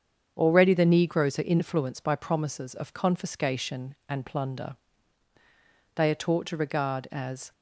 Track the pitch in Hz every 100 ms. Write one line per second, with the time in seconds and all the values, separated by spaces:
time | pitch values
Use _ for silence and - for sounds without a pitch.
0 | _ _ _ - 160 170 185 180 170 170
1 | 170 165 143 147 - 170 156 165 131 117
2 | - 147 - 160 151 - 127 - - -
3 | 185 180 - - 139 131 - 127 131 139
4 | - 139 127 151 135 131 139 135 _ _
5 | _ _ _ _ _ _ _ _ _ -
6 | 156 151 - 170 175 160 147 156 139 131
7 | 131 147 131 131 - _